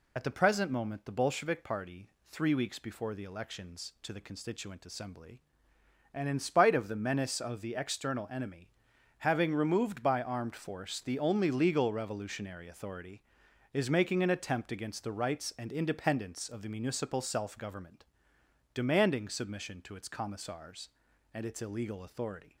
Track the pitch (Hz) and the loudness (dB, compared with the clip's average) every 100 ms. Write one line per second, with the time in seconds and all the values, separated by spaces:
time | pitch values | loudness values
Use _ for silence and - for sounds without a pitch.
0 | _ 135 135 - 196 208 190 127 110 107 | _ -4 -4 4 4 6 0 0 -2 -6
1 | - 104 131 - 151 165 - 107 90 90 | -6 2 2 2 -4 -4 -4 -6 -4 -14
2 | 101 _ _ - 156 139 113 - 113 - | -18 _ _ 0 4 4 2 -2 -10 -6
3 | 110 101 98 101 113 - 90 85 - _ | -6 -4 -8 -8 -8 -10 -12 -10 -12 _
4 | - 101 - 95 - 113 101 90 87 - | -12 -12 -10 -10 -8 -8 -10 -12 -12 -10
5 | 104 85 82 123 _ _ _ _ _ _ | -10 -12 -16 -20 _ _ _ _ _ _
6 | _ 139 139 139 - 170 214 151 101 107 | _ -4 0 0 4 8 8 8 0 -2
7 | 117 139 131 - 117 117 113 117 127 - | 2 2 0 -2 -4 -4 -4 -4 -4 -2
8 | 139 127 104 127 117 87 87 _ _ _ | -2 -2 -4 -6 -6 -10 -20 _ _ _
9 | _ _ 151 156 165 151 151 180 233 160 | _ _ 2 4 4 6 6 4 2 2
10 | 127 131 120 123 117 - - 95 95 - | 4 4 2 -2 -2 -6 -10 -10 -8 -6
11 | - 131 147 208 180 131 170 151 120 110 | -2 2 2 4 4 4 4 6 4 2
12 | 107 104 101 - 98 87 85 85 101 92 | -2 -4 -6 -6 -8 -8 -12 -10 -8 -8
13 | 87 101 _ _ _ _ _ 139 123 165 | -10 -16 _ _ _ _ _ -2 4 4
14 | 180 185 180 180 - 123 - 107 110 - | 6 4 4 2 0 -2 0 -6 -6 -6
15 | 117 104 123 147 - - 113 139 160 156 | -6 -2 -2 -2 -6 -8 -6 -2 0 2
16 | 160 139 95 82 - 117 107 110 123 135 | 2 2 -2 -8 -10 -8 -6 -4 -2 -2
17 | 143 131 - 117 104 - 107 98 87 - | -2 -2 0 -2 -2 -8 -10 -10 -12 -18
18 | _ _ _ _ _ _ _ - 123 165 | _ _ _ _ _ _ _ -2 4 6
19 | 214 127 104 - 107 104 - 90 - 95 | 6 4 -2 -6 -6 -6 -8 -12 -12 -12
20 | - - 107 98 - 85 80 90 - _ | -10 -6 -6 -6 -10 -10 -12 -14 -16 _
21 | _ _ _ 113 113 113 110 107 113 98 | _ _ _ -6 -6 -6 -6 -4 -4 -6
22 | 90 - 117 92 - _ | -8 -6 -4 -6 -16 _